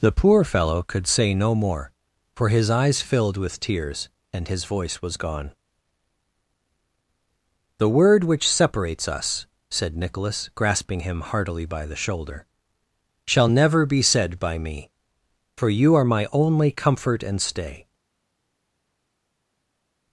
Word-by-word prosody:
The 110 - +5
poor 200 - +5
fellow 85 - -1
could 90 +1 -6
say 100 +1 +3
no 105 +4 +1
more, 95 -9 -3 0.4
for 115 -3 0
his 115 0 +2
eyes 130 +3 +2
filled 105 -7 -1
with 90 -2 -6
tears, 85 -10 -5 0.2
and 85 -3 -7
his 90 -1 -5
voice 90 -3 -5
was 90 0 -7
gone. 75 -4 -8 2.3
'The 105 - +2
word 190 - +6
which 160 -3 +2
separates 100 - +1
us,' - - -3 0.2
said 80 -2 -3
Nicholas, 95 +3 -6
grasping 100 -3 -1
him 85 -1 -7
heartily 85 -1 -5
by 80 -2 -8
the 80 0 -11
shoulder, 85 -3 -7 0.8
'shall 120 - +5
never 155 +7 +4
be 140 -2 0
said 90 -5 +3
by 85 -3 -4
me, 80 -2 -10 0.7
for 120 - 0
you 140 +10 +5
are 140 - +4
my 110 -4 0
only 150 0 +2
comfort 130 -5 -1
and 100 0 -4
stay. - - -6
100 Hz, 135 wpm, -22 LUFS, 85-130 Hz, 2.3 s, word